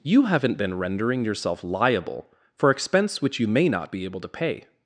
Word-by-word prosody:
You 245 - +6
haven't 155 - +1
been 95 -3 -3
rendering 110 +7 -1
yourself 105 -5 -3
liable 90 +1 0 0.3
for 140 - +5
expense 195 +9 +1
which 135 -1 -1
you 115 - +1
may 170 +12 +4
not - - -3
be 95 -2 -7
able 95 0 -8
to - - -10
pay. - - -5
120 Hz, 200 wpm, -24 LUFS, 95-150 Hz, 0.3 s, You